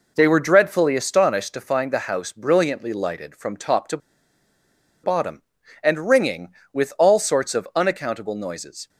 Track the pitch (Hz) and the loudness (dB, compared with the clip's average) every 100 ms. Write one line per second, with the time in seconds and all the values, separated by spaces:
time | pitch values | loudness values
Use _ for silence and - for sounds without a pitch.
0 | _ - 156 160 147 190 196 - 160 135 | _ 2 4 4 6 4 4 0 0 0
1 | - 185 180 101 - 123 - 131 135 127 | 0 2 2 0 -6 -14 -4 -4 -2 -4
2 | - 95 90 - 120 175 160 131 117 104 | -4 -6 -8 -8 0 2 2 -4 -6 -4
3 | 92 85 73 _ 113 101 - 113 - 151 | -4 -6 -14 _ -10 -8 -2 -2 -2 -10
4 | _ _ _ _ _ _ _ _ _ _ | _ _ _ _ _ _ _ _ _ _
5 | - 180 95 78 _ _ _ - 151 156 | -4 -4 -4 -10 _ _ _ -2 0 0
6 | 180 262 156 85 87 _ _ 139 135 - | 2 2 2 -4 -12 _ _ -2 -2 4
7 | 175 214 - 139 135 120 98 165 185 185 | 4 6 2 -2 0 -4 -2 0 0 -2
8 | 131 113 104 104 98 82 71 - - | -6 -6 -8 -8 -8 -10 -14 -18 -20